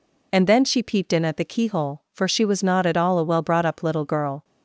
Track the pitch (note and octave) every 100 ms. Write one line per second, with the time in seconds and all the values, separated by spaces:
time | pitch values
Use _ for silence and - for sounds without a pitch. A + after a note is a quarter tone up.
0 | _ _ _ F#3+ F3+ A#3 C4+ B3+ - G3+
1 | F3+ E3 E3 D#3+ E3+ - A3+ F#3 C#3+ D3
2 | _ - F#3+ - G#3+ G3 F#3+ F#3 F3+ E3+
3 | F3 F3+ D#3+ E3 D#3 E3+ E3+ - D#3+ D#3+
4 | D3 D3+ C#3+ C#3 _ _